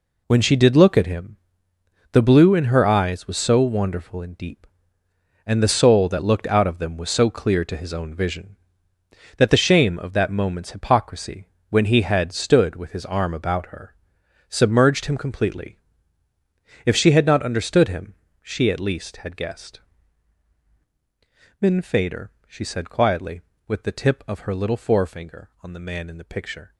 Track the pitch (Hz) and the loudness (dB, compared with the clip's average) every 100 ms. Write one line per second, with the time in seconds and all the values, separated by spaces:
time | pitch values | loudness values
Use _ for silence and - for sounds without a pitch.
0 | _ _ _ 120 113 135 127 131 185 - | _ _ _ 0 2 4 4 6 6 4
1 | 90 87 98 104 _ _ _ _ _ _ | -2 -8 -12 -20 _ _ _ _ _ _
2 | _ 127 117 135 175 185 131 131 104 104 | _ 2 6 6 6 4 2 2 4 2
3 | 90 90 - - - 120 131 107 98 87 | 0 -4 -8 -6 0 2 2 -2 -4 -6
4 | - 92 87 87 87 - _ _ _ _ | -10 -12 -12 -12 -14 -14 _ _ _ _
5 | _ _ _ _ - 113 110 - 123 107 | _ _ _ _ -4 0 0 4 6 6
6 | 92 90 98 110 - 104 92 87 85 82 | 4 -2 -2 -2 0 0 0 -4 -8 -8
7 | 85 - 117 - - 92 85 82 87 82 | -6 0 0 0 -2 -2 -2 -8 -8 -10
8 | 82 80 92 85 - _ _ _ _ _ | -10 -6 -6 -6 -16 _ _ _ _ _
9 | _ _ - _ 123 139 - 185 113 85 | _ _ -20 _ 4 4 4 2 2 -2
10 | 90 101 95 101 98 87 87 101 - 120 | -4 -2 0 0 -4 -4 -12 -16 0 0
11 | - - - - - _ _ 107 107 120 | 0 -16 -14 -16 -18 _ _ 0 2 2
12 | 92 101 87 - - 139 87 87 87 90 | 2 -2 -2 -8 2 4 2 -4 -12 -12
13 | 87 95 90 82 87 90 - - 98 _ | -6 -4 -4 -4 -4 -4 -6 -20 -20 _
14 | _ _ _ _ _ - 113 117 135 143 | _ _ _ _ _ 0 2 4 4 2
15 | - 143 139 - 107 - - _ _ _ | -6 -6 -8 -4 -4 -4 -16 _ _ _
16 | _ _ _ _ _ _ _ - - 110 | _ _ _ _ _ _ _ -6 -2 2
17 | 170 151 151 147 123 117 - - - 90 | 4 4 2 0 0 -6 0 2 2 -2
18 | 95 _ _ _ - - 120 90 98 85 | -14 _ _ _ -16 -2 -2 0 -6 -6
19 | - - 87 - 85 - - - _ _ | -10 -14 -16 -10 -10 -10 -20 -20 _ _
20 | _ _ _ _ _ _ _ _ _ _ | _ _ _ _ _ _ _ _ _ _
21 | _ _ _ _ _ _ 196 185 - 107 | _ _ _ _ _ _ 0 0 0 -2
22 | 90 - 101 _ _ - 104 - 87 - | -2 -8 -16 _ _ -12 -10 -8 -8 0
23 | 117 98 90 85 _ _ - 107 - - | 0 0 -6 -14 _ _ -10 -6 -6 -2
24 | 135 - - 104 - 92 101 117 - 107 | -2 -2 -8 -10 -8 -6 -4 -6 0 0
25 | 90 85 85 - - _ 90 87 90 87 | 0 -8 -18 -20 -20 _ -18 -14 -10 -10
26 | 82 82 80 98 - - - | -10 -16 -12 -12 -12 -16 -18